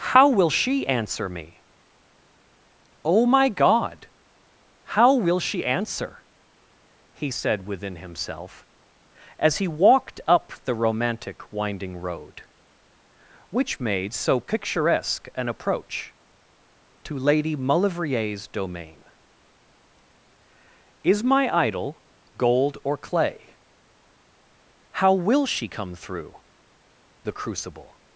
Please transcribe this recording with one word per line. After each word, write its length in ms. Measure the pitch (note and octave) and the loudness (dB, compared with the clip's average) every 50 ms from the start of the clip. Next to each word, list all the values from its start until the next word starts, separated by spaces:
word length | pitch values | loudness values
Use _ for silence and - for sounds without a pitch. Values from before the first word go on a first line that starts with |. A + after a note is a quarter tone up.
| - | -6
'How 240 | - - B3+ C#4 | 6 6 6 8
will 220 | D4 B3+ G3+ F3+ D#3 | 8 6 4 4 4
she 360 | - - - B3 C#4 C#4 B3+ | 2 0 0 0 -2 -2 0
answer 420 | - C3 A#2+ A2 - - - G#2+ F#2 | 0 0 0 0 -2 -4 -6 -6 -6
me? 340 | F2+ F2 D#2 D#2+ - _ _ _ _ _ _ _ _ _ _ _ _ _ _ _ _ _ _ _ _ _ _ _ _ _ _ _ _ _ _ | -6 -10 -12 -12 -20 _ _ _ _ _ _ _ _ _ _ _ _ _ _ _ _ _ _ _ _ _ _ _ _ _ _ _ _ _ _
Oh, 220 | D3+ F3+ G#3+ A#3+ | 2 4 4 4
my 220 | A#3+ B3+ C4+ C4+ C4+ | 6 6 4 4 2
God! 580 | G3 - C#3 D#3+ G#3+ A#3 E3 E2+ E2+ - - - _ _ _ _ _ _ _ _ _ _ _ _ _ _ _ - - | 4 4 6 6 6 4 2 -2 -8 -12 -20 -20 _ _ _ _ _ _ _ _ _ _ _ _ _ _ _ -2 4
how 160 | G3+ A#3 C4 C#4 | 6 6 8 6
will 260 | B3+ G3+ E3+ F3 F#3 | 6 4 2 2 2
she 240 | - - - F#3+ - | 0 -4 -4 -4 -2
answer?' 640 | B2 C3 D#3 G#3+ - - - A2+ F2+ - - _ _ _ _ _ _ _ _ _ _ _ _ _ _ _ _ _ _ _ | 0 0 0 -2 -4 -6 -6 -6 -8 -8 -18 _ _ _ _ _ _ _ _ _ _ _ _ _ _ _ _ _ _ _
he 160 | - D#3 | -8 -6
said 400 | C#3 B2 - - C3 A2 G2+ F#2 | -6 -6 -4 -2 -2 -2 -2 -2
within 300 | G2+ G2+ F2 G2+ G2 F#2 | -8 -8 -6 -6 -10 -10
himself, 680 | E2 F2+ F2 E2+ - - - E2 D#2+ F2+ F#2 - - - _ _ _ _ _ _ _ _ _ _ - - - - | -10 -12 -14 -10 -10 -10 -10 -10 -12 -12 -16 -16 -20 -20 _ _ _ _ _ _ _ _ _ _ -20 -20 -20 -6
as 200 | - - D#3 - | 0 0 0 2
he 100 | - G3 | 0 -4
walked 540 | F3+ D#3 D3+ F3 G#3+ B3+ C4 - - - - - | -4 0 4 6 6 6 4 0 -6 -18 -8 0
up 280 | - F3 E3 - - - - _ | 2 2 2 2 -6 -20 -10 _
the 100 | - A#2+ | -6 -2
romantic 760 | A2 A2+ A2+ A2 A2 A#2+ A#2+ A#2 A2 - G#2 F2+ - - _ | 0 0 0 0 0 -2 -2 -4 -4 -8 -12 -12 -14 -18 _
winding 460 | - G#2 G#2 G#2 G2+ F#2 G2 F#2 F2+ | -6 -4 -4 -4 -4 -6 -8 -8 -8
road, 460 | F2 F2+ F2+ F2 D#2 D2+ D2+ _ - - _ _ _ _ _ _ _ _ _ _ _ _ _ _ _ _ _ - - - _ | -8 -6 -6 -8 -8 -10 -16 _ -20 -20 _ _ _ _ _ _ _ _ _ _ _ _ _ _ _ _ _ -20 -20 -20 _
which 320 | - A#3+ C4 - - - | -2 -2 -2 -2 -6 -4
made 320 | B2+ A2+ G2+ F#2 F#2 G#2 - | -2 -2 -2 -2 -2 -4 -6
so 260 | - - - C#3 B2 | -4 0 0 0 0
picturesque 880 | - - - G#3+ - - - F3 D3 E3+ D#3+ F#2 - - - - - - _ | 0 -4 -6 -4 -4 -4 -4 0 0 0 0 0 -2 -6 -8 -8 -10 -12 _
an 140 | B2+ B2 A#2+ | -6 -6 -6
approach 680 | A2+ _ - G#2 F2+ D#2+ - _ - - - - _ _ _ _ _ _ _ _ _ _ _ _ _ _ _ _ _ _ _ | -6 _ -4 -4 -4 -4 -6 _ -12 -12 -12 -14 _ _ _ _ _ _ _ _ _ _ _ _ _ _ _ _ _ _ _
to 120 | - D3+ | -10 -8
Lady 400 | C3+ C3 C#3+ D3+ D#3 D3 D#3+ D#3 | 0 2 2 2 2 0 -2 -4
Maulevrier's 880 | C#3 B2+ C3 C#3+ F3 G3 G3 E3+ F3 E3+ D3+ C3 A#2 A2 G#2+ G#2 G2+ - | -2 0 2 2 2 2 0 -2 -4 -4 -2 -2 -2 -2 -2 -6 -8 -10
domain, 560 | - - G#2+ G2 F2+ F2+ F2 E2 D#2 E2 - - - _ _ _ _ _ _ _ _ _ _ _ _ _ _ _ _ _ _ _ _ _ _ _ _ _ _ _ _ _ _ _ _ _ _ _ _ _ _ - | -8 -6 -4 -4 -4 -6 -10 -10 -14 -18 -20 -20 -20 _ _ _ _ _ _ _ _ _ _ _ _ _ _ _ _ _ _ _ _ _ _ _ _ _ _ _ _ _ _ _ _ _ _ _ _ _ _ 2
'Is 220 | D#3+ G#3 G#3 A3 | 2 2 2 2
my 280 | B3+ C4 C4+ C#4 - - | 2 2 2 2 2 2
idol 480 | E3+ D3 A2+ F#2+ F2+ F#2+ C3+ D#3+ _ _ _ _ _ _ _ _ | 2 2 2 0 -2 -6 -6 -8 _ _ _ _ _ _ _ _
gold 400 | - B2+ A#2+ B2 B2+ C3+ C#3+ C3+ C#3+ _ | 0 2 2 4 4 2 0 -2 -4 _
or 120 | C#3 D3 | -4 -4
clay? 600 | - - - - E3+ D3 G#2 - - - - _ _ _ _ _ _ _ _ _ _ _ _ _ _ _ _ _ _ _ _ _ _ _ _ _ _ _ _ | -4 -6 -4 0 0 0 0 -2 -8 -20 -20 _ _ _ _ _ _ _ _ _ _ _ _ _ _ _ _ _ _ _ _ _ _ _ _ _ _ _ _
How 220 | - - F#3+ F#3+ F#3+ | -4 2 2 4 4
will 320 | F#3+ F3 F#3+ B3 D4 C#4 | 4 2 2 2 2 0
she 220 | - - - A#2 | -2 -4 -6 -6
come 300 | G2+ - - G2+ F2+ F2+ | -8 -8 -8 -8 -8 -8
through 420 | - - - F#2 E2+ D2+ D2 - - _ _ _ _ _ _ _ _ _ _ _ _ _ _ _ _ _ | -12 -10 -8 -8 -8 -8 -10 -16 -20 _ _ _ _ _ _ _ _ _ _ _ _ _ _ _ _ _
the 100 | A2 - | -10 -8
crucible? 680 | - - A#2 G2 - - F#2 D#2+ D#2+ C#2+ - - _ _ _ _ | -6 -8 -6 -6 -8 -10 -12 -14 -14 -20 -20 -20 _ _ _ _